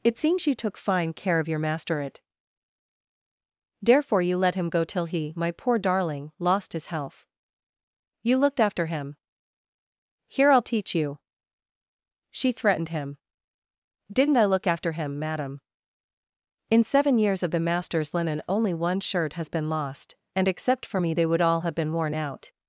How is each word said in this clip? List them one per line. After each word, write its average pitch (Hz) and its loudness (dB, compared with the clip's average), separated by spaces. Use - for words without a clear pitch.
It 233 2
seems 339 0
you 277 2
took - -6
fine 170 -2
care 170 0
of 156 -2
your 160 -2
master; 156 -2
it 139 -8
therefore 233 4
you 180 0
let 180 2
him 175 -2
go 165 0
till 170 -2
he, 160 -4
my 170 -2
poor 240 -2
darling, 175 -2
lost 185 0
his 165 -6
health! 147 -8
You 247 2
looked 277 2
after 196 2
him! 143 -6
Here 277 4
I'll 262 6
teach - -4
you" 147 0
She - 0
threatened 180 0
him." 143 -6
Didn't 277 4
I 226 6
look 190 2
after 170 0
him, 147 -4
madam? 147 -4
In 226 4
seven 277 2
years 202 2
of 165 -2
the 165 0
master's 170 -2
linen 160 -2
only 208 0
one 175 -2
shirt 165 -2
has 170 -6
been 156 -2
lost, 147 -6
and 190 2
except 247 -2
for - -4
me 170 0
they 165 2
would 165 2
all 165 2
have 170 -4
been 156 -2
worn 160 -2
out." 147 -6